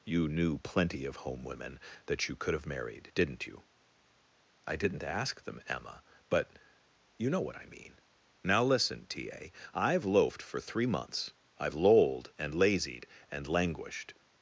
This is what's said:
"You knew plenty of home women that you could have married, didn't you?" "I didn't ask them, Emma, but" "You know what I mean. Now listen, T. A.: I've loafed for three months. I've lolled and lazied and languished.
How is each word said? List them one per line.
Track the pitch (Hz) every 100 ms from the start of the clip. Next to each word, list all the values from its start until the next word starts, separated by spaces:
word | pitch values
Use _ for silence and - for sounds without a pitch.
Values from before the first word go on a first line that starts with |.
"You | - 85 78
knew | 80 85 71
plenty | - 98 87 71
of | 67 -
home | 67 64
women | 64 - 64 71 - - -
that | 78 -
you |
could | 67 -
have | 78
married, | 73 67 57 - -
didn't | - 80 64 -
you?" | - _ _ _ _ _ _ _ _ _ _ -
"I | 78
didn't | 98 73
ask | 73 90 139 -
them, | - 55 -
Emma, | 65 - - _ - _
but" | 87 - - - _ _ _ _ _
"You | 120
know | 180
what | 73 -
I | -
mean. | - - - _ _ _ _
Now | 90 104
listen, | 127 127 - 58 -
T. | - 58
A.: | - - - -
I've | 90 110 175
loafed | 98 98 69 -
for | - 64
three | - 110 123
months. | 80 - - - _ _ _
I've | 73
lolled | 73 92 113 73 65 60 -
and | 76
lazied | 78 98 92 69 60 - - -
and | 71 71
languished. | 85 87 76 - - - - _ _